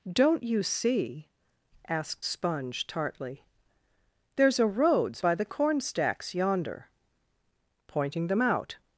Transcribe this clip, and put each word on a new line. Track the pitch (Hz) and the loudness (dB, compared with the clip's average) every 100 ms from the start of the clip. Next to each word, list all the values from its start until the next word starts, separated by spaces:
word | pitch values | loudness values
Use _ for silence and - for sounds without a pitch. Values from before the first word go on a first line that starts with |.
| 185 | -2
'Don't | 175 285 330 | 4 4 4
you | 233 220 | 0 -2
see,' | - - 233 254 127 151 - _ _ _ _ - - | -2 -2 0 0 -2 -8 -16 _ _ _ _ -20 -4
asked | 160 151 - | -4 -4 -10
Sponge | - - 175 151 127 123 - | -8 -4 -2 -2 -4 -6 -6
tartly, | 170 147 - 127 135 _ _ _ _ _ _ _ _ _ | -4 -4 -6 -10 -10 _ _ _ _ _ _ _ _ _
'there's | - 269 262 | 4 4 6
a | 220 | 0
roads | 196 320 254 110 113 | 4 4 4 0 0
by | 175 | 0
the | 170 214 | 0 -4
corn | - 294 302 | 0 0 0
stacks | - - 139 - - | -2 0 0 0 -6
yonder?' | 180 190 190 139 - - _ _ _ _ _ _ _ _ _ _ | -2 0 0 -2 -8 -16 _ _ _ _ _ _ _ _ _ _
Pointing | 151 143 165 170 | -2 -2 -2 0
them | 202 | 0
out. | 247 139 - - _ | 2 0 -2 -16 _